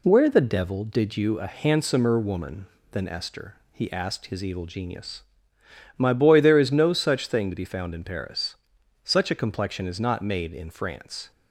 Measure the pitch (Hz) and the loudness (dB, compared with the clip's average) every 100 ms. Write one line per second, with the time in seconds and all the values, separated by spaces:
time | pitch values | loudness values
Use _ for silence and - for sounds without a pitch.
0 | 185 214 302 226 123 98 90 95 110 120 | 6 6 6 4 2 0 -2 -6 -4 -2
1 | 107 110 104 98 92 - 151 156 - 135 | -2 0 -2 -2 -6 -4 0 2 2 2
2 | 120 117 101 92 71 92 95 _ _ 101 | 2 2 0 -4 -6 -12 -16 _ _ -6
3 | 92 85 - - - - _ - 117 92 | -6 -8 -10 -14 -16 -20 _ -8 -6 -4
4 | 92 - - 92 95 90 85 95 90 - | -6 -8 -10 -8 -6 -8 -8 -10 -10 -10
5 | - - _ _ _ _ _ - - - | -14 -16 _ _ _ _ _ -20 -20 -2
6 | 127 123 151 156 151 151 131 147 165 175 | 0 6 8 8 8 6 4 4 2 2
7 | - 131 - 117 98 90 90 95 90 82 | 0 -2 -2 -2 -2 -6 -6 -6 -6 -8
8 | 87 85 - - - - _ _ _ _ | -8 -10 -8 -8 -8 -10 _ _ _ _
9 | - 185 - 165 113 - 101 - 92 87 | -2 -2 0 -2 -4 -2 -4 -4 -6 -2
10 | 120 117 101 95 82 69 82 - 95 65 | -2 -2 -2 -2 -4 -8 -12 -8 -8 -8
11 | - - - _ _ | -14 -16 -16 _ _